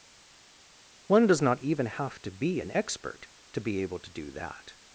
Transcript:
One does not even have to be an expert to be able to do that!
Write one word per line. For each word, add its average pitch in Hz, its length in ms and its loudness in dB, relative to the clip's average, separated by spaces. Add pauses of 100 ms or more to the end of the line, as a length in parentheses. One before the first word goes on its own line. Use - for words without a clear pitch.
(1080)
One 214 200 8
does 160 140 6
not 127 200 4
even 139 240 0
have - 360 -6
to 98 100 -8
be 127 300 -2
an 90 100 -8
expert - 560 -6 (240)
to 110 80 -4
be 101 200 -2
able 90 200 -4
to - 100 -18
do 73 220 -10
that! 76 420 -12 (200)